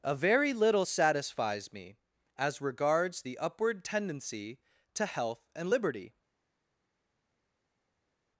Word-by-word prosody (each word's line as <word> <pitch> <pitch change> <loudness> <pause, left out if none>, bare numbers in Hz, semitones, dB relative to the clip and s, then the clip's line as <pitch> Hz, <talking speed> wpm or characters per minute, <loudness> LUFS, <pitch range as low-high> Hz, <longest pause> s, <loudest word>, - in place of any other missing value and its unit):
A 140 - 0
very 240 - +5
little 215 -6 +4
satisfies 140 -11 +1
me 100 +1 -16 0.4
as 140 +1 -1
regards 155 +6 +1
the 125 -1 -10
upward 185 +6 -2
tendency 140 - -5 0.3
to 210 -1 0
health 115 -8 -5
and 170 +3 -5
liberty. 250 - -1
155 Hz, 100 wpm, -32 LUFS, 125-200 Hz, 0.4 s, very